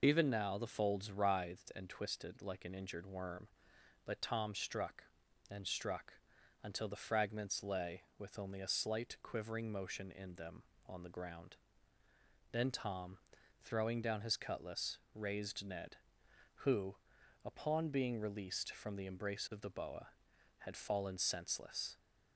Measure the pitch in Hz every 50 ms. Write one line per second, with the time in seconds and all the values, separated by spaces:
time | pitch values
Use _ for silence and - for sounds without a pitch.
0 | - 143 147 165 156 139 120 110 104 101 98 104 117 113 - - 107 101 101 98
1 | 98 107 98 101 101 98 98 92 90 87 92 - - - - - 95 90 - -
2 | 104 - - - - 90 - - 98 98 92 - - - 95 95 98 92 - 85
3 | 87 98 95 92 92 90 87 90 - - - _ - - - - - - - _
4 | _ - 110 - - - 120 113 107 107 101 - - - - 113 95 - - -
5 | - - - _ _ _ - _ _ - 101 101 95 - - - - 107 92 80
6 | - - - - _ _ - - - - _ _ - 104 95 - 110 101 101 -
7 | - - 113 110 107 104 107 107 104 98 - - - 101 98 92 87 87 85 92
8 | - - _ - 101 98 - - 98 95 98 95 95 92 - - - 110 110 113
9 | 120 - - - - - - 113 107 113 113 113 113 110 107 98 98 92 - -
10 | 98 95 - - 95 90 87 87 82 82 85 87 - - - - - - 92 90
11 | 87 87 87 87 90 87 85 85 87 - - - _ _ _ - - _ _ _
12 | _ - - - - - - _ _ - - 120 123 131 - - - 107 95 92
13 | 90 90 95 - - - - - - - - _ - - 117 110 110 113 117 117
14 | 113 117 110 104 101 113 110 - - - 98 - - 87 87 - - - - -
15 | - - - 107 107 101 101 104 104 98 - - 101 98 92 85 85 - - -
16 | - - _ - - - - - - - _ - - 143 127 104 95 95 92 -
17 | _ - - - - - - - - 117 - - - 156 156 160 165 156 139 139
18 | 131 123 120 110 107 107 101 107 98 92 - - - - - - - 110 101 98
19 | 95 95 92 92 104 101 101 98 - - 110 104 - 98 - 95 82 73 69 -
20 | - - - _ - - - - - - _ _ - 104 - - - - 104 101
21 | 98 98 92 92 - - - 87 87 - - - - - - - - - - -
22 | _ _ _ _ _ _ _